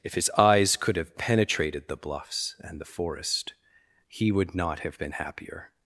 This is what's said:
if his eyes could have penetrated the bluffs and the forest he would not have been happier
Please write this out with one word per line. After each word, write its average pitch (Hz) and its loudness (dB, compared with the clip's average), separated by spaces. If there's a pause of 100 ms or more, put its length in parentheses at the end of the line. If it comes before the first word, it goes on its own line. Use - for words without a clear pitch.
if - -8
his - 0
eyes 104 8
could - -2
have 82 -4
penetrated 87 0
the 76 -6
bluffs - -8
and - -14
the 76 -12
forest - -6 (540)
he 110 0
would 95 0
not 85 -2
have - -8
been 73 -8
happier - -12 (140)